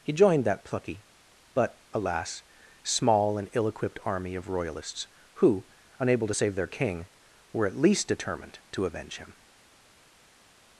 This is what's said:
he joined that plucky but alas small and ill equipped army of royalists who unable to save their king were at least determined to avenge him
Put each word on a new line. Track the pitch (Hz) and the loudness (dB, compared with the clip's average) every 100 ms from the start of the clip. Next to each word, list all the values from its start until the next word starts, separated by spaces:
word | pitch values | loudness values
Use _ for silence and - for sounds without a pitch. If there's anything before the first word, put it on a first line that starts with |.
he | - | -4
joined | 151 202 156 | 6 6 6
that | 110 98 | 2 -2
plucky | - 101 - 98 - - - - - | -4 -8 -6 -12 -16 -20 -20 -20 -4
but | - 113 - - | 0 0 -4 -8
alas | 113 92 85 85 - - - - - | -4 -2 -4 -6 -12 -16 -20 -20 -12
small | - - 120 107 104 104 | -4 0 4 4 4 -2
and | 98 | -2
ill | 123 107 | -2 -2
equipped | - 101 - | -2 -6 -4
army | 110 95 92 | -4 -4 -4
of | 92 92 | -8 -4
royalists | 92 85 76 - - - - - | -4 -4 -6 -10 -12 -14 -16 -20
who | - 180 95 - - - - | 4 4 4 -4 -20 -20 -2
unable | 123 123 110 | 2 2 0
to | |
save | 107 107 | 0 0
their | 95 85 | 0 -4
king | - 120 85 82 - - - - | -2 -4 -4 -10 -20 -20 -20 -8
were | 117 101 | -2 -2
at | 85 | 4
least | 170 202 - | 4 4 0
determined | 104 - 78 - - - | -4 -4 -8 -10 -20 -10
to | - | -4
avenge | 90 76 - - | -4 -4 -12 -14
him | - - - - - - - - - _ - - - - - | -16 -20 -20 -20 -20 -20 -20 -20 -20 _ -20 -20 -20 -20 -20